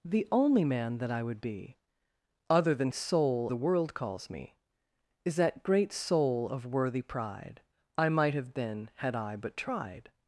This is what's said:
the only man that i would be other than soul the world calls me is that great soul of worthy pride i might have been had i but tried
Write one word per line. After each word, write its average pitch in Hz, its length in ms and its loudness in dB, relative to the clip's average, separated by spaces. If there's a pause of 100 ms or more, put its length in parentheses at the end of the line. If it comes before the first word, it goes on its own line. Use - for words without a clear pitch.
the 196 280 0
only 262 340 6
man 120 320 0
that 120 140 -4
i 117 100 -2
would 117 180 -4
be 107 380 -8 (720)
other 165 240 4
than 131 200 2
soul 127 580 2
the 120 160 -2
world 170 320 0
calls 98 380 -6
me 71 240 -12 (680)
is 165 120 -2
that 170 260 2
great 196 300 2
soul 127 580 0
of 123 160 -6
worthy 127 360 0
pride 110 600 -8 (340)
i 160 120 2
might 151 260 4
have 127 180 -4
been 110 440 -6
had 127 180 -2
i 107 220 -4
but 107 200 -8
tried 123 540 -8 (180)